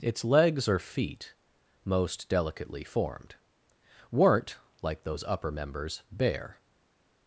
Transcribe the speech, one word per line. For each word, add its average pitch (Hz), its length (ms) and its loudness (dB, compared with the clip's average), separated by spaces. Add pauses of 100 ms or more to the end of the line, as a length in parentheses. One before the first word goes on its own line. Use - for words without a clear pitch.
Its - 240 -2
legs 147 420 4
or 98 120 4
feet, - 560 -6 (500)
most 92 420 0
delicately 80 560 -2
formed, - 520 -4 (760)
weren't, 127 460 4 (240)
like 80 220 -6
those 78 220 -6
upper 95 260 -2
members, 73 500 -6 (100)
bare. 95 460 -2 (680)